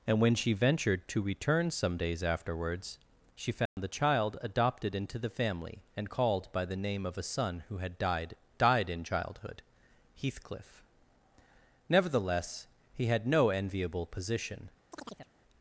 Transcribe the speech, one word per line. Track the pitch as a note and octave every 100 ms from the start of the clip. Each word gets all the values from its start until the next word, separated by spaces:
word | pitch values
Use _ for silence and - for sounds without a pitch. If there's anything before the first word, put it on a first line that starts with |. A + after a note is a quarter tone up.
| -
And | A2
when | A#2
she | A#2 A#2+
ventured | G2+ B2 D#3+ A2+ F#2 -
to | A2+
return | G2 F#2+ - D#3+ E3+
some | - F#2 F2
days | E2+ E2+
afterwards, | F2 E2 - E2 E2 F2 - - _ _ _
she | - -
found | - A#2 -
the | F#2+
child | - D3 C3+ G#2+ G#2+
adopted | A2+ A2 A#2+ - G#2+
into | G2 G2 A#2
the | A2+
family, | - A2+ F2 D#2+ - -
and | - G#2
called | - B2 F#2+ -
by | F#2+
the | F2+ F#2+
name | G2+ G2+
of | F#2 F#2+
a |
son | - - A2 F2 -
who | F#2+
had | F#2 F2
died | F#2+ E2+ E2 - _ _
died | A#2+ B2+ F2+
in | E2+
childhood, | E2+ G#2 - - - - _ _ _ _ _ -
Heathcliff. | C3+ - - - - - _ _ _ _ _ _ _ - _ _ _
Nevertheless, | F3 F3+ C3 F#2 F2 - - - _ _
he | - A#2
had | A#2
no | A2+ D#3 A#2
enviable | F#2+ G2 G2 F2+ F2
position. | E2+ - F#2 A2+ - G2 - _ _ - - - - _ _ _